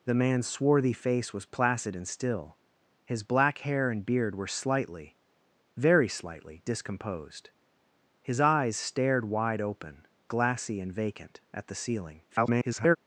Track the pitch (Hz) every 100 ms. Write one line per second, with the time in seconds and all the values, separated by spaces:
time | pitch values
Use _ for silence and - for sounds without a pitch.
0 | - 123 127 127 117 - 139 147 131 110
1 | 127 123 117 101 - - 123 120 104 92
2 | 90 - 127 107 76 - _ _ _ _
3 | - 120 101 127 139 - 143 139 131 107
4 | 98 123 110 95 95 - 131 135 85 85
5 | 76 _ _ _ _ _ _ - 147 175
6 | 113 - 87 80 - 80 - 117 - 95
7 | 110 87 73 - - _ _ _ _ _
8 | _ _ - 123 147 156 123 107 - -
9 | 131 131 110 107 113 110 104 101 78 73
10 | _ _ _ 117 120 120 - 104 92 92
11 | 107 - 80 - _ - - 98 - 113
12 | 82 78 _ - 117 120 123 117 165 170